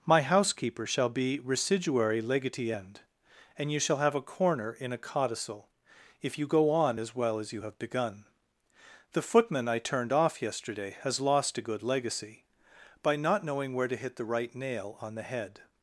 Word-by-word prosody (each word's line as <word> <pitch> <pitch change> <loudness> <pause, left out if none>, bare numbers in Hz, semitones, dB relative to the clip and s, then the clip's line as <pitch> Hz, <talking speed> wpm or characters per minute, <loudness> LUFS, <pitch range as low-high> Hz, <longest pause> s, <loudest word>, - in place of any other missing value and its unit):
My 160 0 +8
housekeeper 145 - +3
shall 125 -3 +2
be 130 +3 -1
residuary 130 - +2
legatee; 130 -1 -1
end 100 -2 -7 0.6
and 145 0 -2
you 150 - 0
shall 155 0 +3
have 145 0 +3
a 140 - -1
corner 160 - 0
in 125 +1 -7
a 120 - -5
codicil, 115 -6 -3 0.5
if - - -4
you 150 - -1
go 155 0 +5
on 150 -8 +3
as 115 +2 -7
well 115 -3 0
as 105 +2 -7
you 105 - -7
have 105 0 -11
begun. 115 -3 -4 0.9
The - - 0
footman 225 - +4
I 115 -1 +2
turned 120 +1 -2
off 160 +2 +4
yesterday 100 -2 -5
has 135 -1 0
lost 140 0 +3
a - - -3
good 110 -1 -6
legacy, 115 -4 -3 0.6
by 150 - +4
not 165 +7 +2
knowing 140 -3 -3
where 125 0 +1
to 130 - -3
hit 130 +1 -8
the 120 - -5
right 115 +1 -2
nail 125 -5 -6
on 110 -1 -9
the 110 - -7
head. - - -7
125 Hz, 185 wpm, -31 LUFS, 115-145 Hz, 0.9 s, My